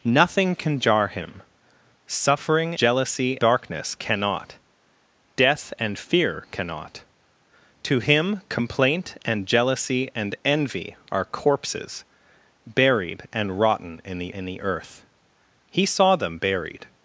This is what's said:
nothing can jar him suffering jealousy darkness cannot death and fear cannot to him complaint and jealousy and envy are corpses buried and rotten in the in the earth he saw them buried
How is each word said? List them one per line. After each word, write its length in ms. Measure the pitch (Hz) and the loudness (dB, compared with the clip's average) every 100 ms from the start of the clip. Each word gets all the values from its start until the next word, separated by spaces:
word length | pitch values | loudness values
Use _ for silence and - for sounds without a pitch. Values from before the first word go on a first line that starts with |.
nothing 520 | 120 127 175 - 185 | 4 4 6 4 0
can 240 | 180 156 143 | 0 -2 0
jar 280 | 120 107 101 | 2 4 2
him 340 | 98 82 95 - _ _ _ _ _ - | -4 -12 -16 -20 _ _ _ _ _ -10
suffering 680 | - - 139 - 156 165 170 | -2 0 0 2 0 0 2
jealousy 600 | 120 123 131 - 127 131 | 2 2 -2 -2 -2 2
darkness 560 | 113 123 - 78 - | 2 2 -2 -8 -8
cannot 600 | - - 104 101 90 - - _ _ _ _ _ _ _ | -10 -4 -2 0 -2 -8 -20 _ _ _ _ _ _ _
death 380 | - 127 147 - - | 2 2 2 -6 -6
and 180 | 110 101 | -6 -6
fear 480 | - 180 139 78 - | 0 0 2 -4 -10
cannot 520 | - 87 78 - - - _ _ _ _ _ _ _ | -8 -6 -8 -12 -18 -20 _ _ _ _ _ _ _
to 160 | - 131 | 0 0
him 420 | 127 147 180 208 - | 4 4 4 -4 -4
complaint 680 | - 117 - 131 170 - - | -4 -2 2 2 2 -6 -8
and 220 | - 107 95 | -4 -2 2
jealousy 600 | 117 123 131 - 127 131 | 2 4 -2 -2 -2 -2
and 200 | 117 101 - | -4 -6 -2
envy 500 | 135 151 143 90 - - - | 0 0 0 -4 -8 -14 -6
are 140 | 98 | -4
corpses 800 | 92 - 147 139 - - - - - _ _ _ _ _ - | -4 0 0 0 -2 -8 -10 -16 -18 _ _ _ _ _ -4
buried 560 | 110 135 117 87 87 - | 2 4 4 -2 -10 -8
and 260 | 117 101 92 | -4 -4 2
rotten 420 | 110 107 87 80 | 2 2 -4 -14
in 140 | 98 90 | -10 -8
the 160 | 90 | -8
in 140 | 98 92 | -8 -10
the 160 | 92 | -6
earth 420 | 98 87 - - _ _ _ _ _ _ _ | -4 -4 -8 -20 _ _ _ _ _ _ _
he 140 | - | -2
saw 320 | 190 - 190 180 | -2 4 4 4
them 200 | 90 82 | 0 -2
buried 500 | 98 95 80 - - _ | -2 -2 -4 -12 -20 _